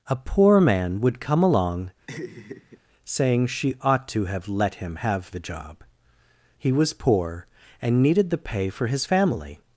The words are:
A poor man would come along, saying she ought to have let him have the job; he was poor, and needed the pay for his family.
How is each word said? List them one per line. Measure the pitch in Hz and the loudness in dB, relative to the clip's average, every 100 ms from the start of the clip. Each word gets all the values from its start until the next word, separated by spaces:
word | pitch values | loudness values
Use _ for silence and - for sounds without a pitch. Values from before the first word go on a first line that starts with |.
| - | -4
A | |
poor | 131 - - 196 202 | -6 -2 4 6 8
man | 160 95 90 95 | 6 4 0 0
would | 123 117 | 0 0
come | - 151 | -2 2
along, | 175 113 90 87 92 _ - - - 120 104 - _ - _ _ | 4 2 0 -2 -8 _ -16 -12 -12 -14 -18 -18 _ -20 _ _
saying | - - 131 120 123 | -10 -2 2 2 0
she | - 139 127 | -2 -4 -2
ought | 135 131 - | 0 0 0
to | 110 92 | -4 -2
have | 95 95 | -4 -4
let | 101 101 - | -2 -2 -2
him | 92 | -10
have | 82 117 98 92 | -6 -4 -4 -6
the | 90 | -12
job; | - - 71 80 - _ _ _ _ _ _ _ | -10 -12 -14 -20 -20 _ _ _ _ _ _ _
he | 131 | -2
was | 135 156 | 0 0
poor, | - - 101 85 85 - _ - _ | 0 2 2 0 -10 -16 _ -20 _
and | 120 123 | 0 2
needed | 139 170 185 | 4 2 0
the | 170 | -4
pay | - 107 95 | -6 -4 -4
for | - 120 | -4 -4
his | 135 | -4
family. | - 185 196 90 73 76 _ | 0 0 2 -2 -8 -18 _